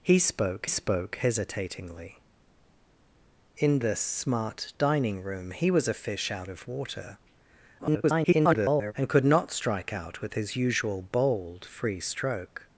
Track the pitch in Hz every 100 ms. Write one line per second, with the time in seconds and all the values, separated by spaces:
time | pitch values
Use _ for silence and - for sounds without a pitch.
0 | - 180 - - 98 92 - - - 95
1 | 92 - 123 113 98 - 92 - 90 85
2 | 85 - _ _ _ _ _ _ _ _
3 | _ _ _ _ _ - 147 143 117 101
4 | - - - 120 110 - - _ 143 151
5 | 120 95 95 95 90 90 180 180 110 107
6 | - 101 - 101 92 90 - 131 131 -
7 | - 98 _ _ _ _ _ _ - 151
8 | 151 160 156 160 156 151 104 147 104 120
9 | 135 147 135 156 - - 123 98 - 101
10 | 82 - 107 117 104 127 127 113 110 95
11 | 95 123 135 110 87 87 - - 117 92
12 | - - 135 107 90 - -